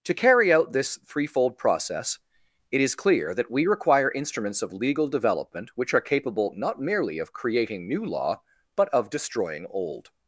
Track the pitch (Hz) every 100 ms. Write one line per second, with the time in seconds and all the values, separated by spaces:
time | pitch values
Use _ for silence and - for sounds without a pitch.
0 | - 170 247 247 202 160 - 127 139 -
1 | _ 147 143 135 127 - 113 82 - 80
2 | - - _ _ _ _ _ 135 135 -
3 | 196 143 76 95 120 127 175 208 170 139
4 | 135 - 147 - 104 98 98 95 127 143
5 | 147 139 110 85 69 85 107 - 127 147
6 | - 139 135 110 104 85 147 - 143 208
7 | 117 78 80 - 120 117 113 101 87 170
8 | 214 73 71 107 _ _ _ - 196 131
9 | 104 147 - 120 87 76 92 98 85 62
10 | - _